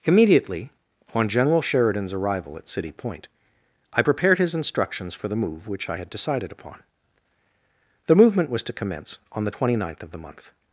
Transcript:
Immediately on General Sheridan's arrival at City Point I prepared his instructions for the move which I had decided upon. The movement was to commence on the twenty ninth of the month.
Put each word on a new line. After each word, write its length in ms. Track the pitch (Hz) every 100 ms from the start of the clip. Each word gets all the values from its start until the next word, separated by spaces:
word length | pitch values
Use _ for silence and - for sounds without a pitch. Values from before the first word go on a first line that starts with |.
Immediately 640 | - 190 220 170 - 87 123 _ _ _ _
on 160 | 117 110
General 320 | 113 135 165
Sheridan's 520 | - 131 117 104 95
arrival 440 | 95 98 98 73 80
at 100 | -
City 240 | - 82
Point 360 | - 123 80 - _ _ _ _ _ _
I 80 | -
prepared 400 | - 139 185 185
his 160 | 175
instructions 580 | 160 151 - 95 - 92
for 140 | - 101
the 80 |
move 320 | 107 95 78 104
which 220 | 98 -
I 80 |
had 160 | 85 90
decided 420 | 107 - 135 92
upon. 300 | - 76 - _ _ _ _ _ _ _ _ _ _ _ _
The 100 | -
movement 360 | 170 226 196 147
was 120 | 117
to 80 | -
commence 460 | - 101 78 - - _
on 120 | 113
the 60 | 107
twenty 300 | - 123 117
ninth 240 | 87 80
of 80 | 82
the 80 | 82
month. 320 | 78 - - _ _